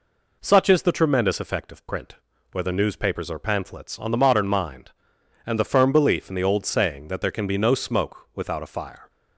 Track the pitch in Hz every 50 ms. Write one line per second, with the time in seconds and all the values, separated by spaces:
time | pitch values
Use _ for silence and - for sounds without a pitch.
0 | _ _ _ _ _ _ _ _ - - 202 196 - - 185 165 - 180 - -
1 | 165 147 139 127 107 95 87 - 95 - 98 85 - - - - _ - 101 85
2 | 65 _ - _ _ _ _ _ _ _ - 92 87 92 90 92 104 107 95 -
3 | - 101 87 - 82 82 82 78 - 107 104 101 92 - - 80 - - - -
4 | 110 113 113 117 135 131 123 107 101 98 101 98 87 76 65 64 - - _ _
5 | _ _ _ _ _ _ _ _ _ 120 117 107 104 - - 135 131 135 135 151
6 | 147 127 92 80 - - 95 92 92 95 101 104 - - - 123 104 85 71 69
7 | 76 80 92 92 - 95 - - 104 95 98 98 107 117 135 - - - 120 104
8 | 80 - - - - _ _ 98 90 - 85 78 76 - - 98 80 67 - -
9 | - _ _ _ _ _ _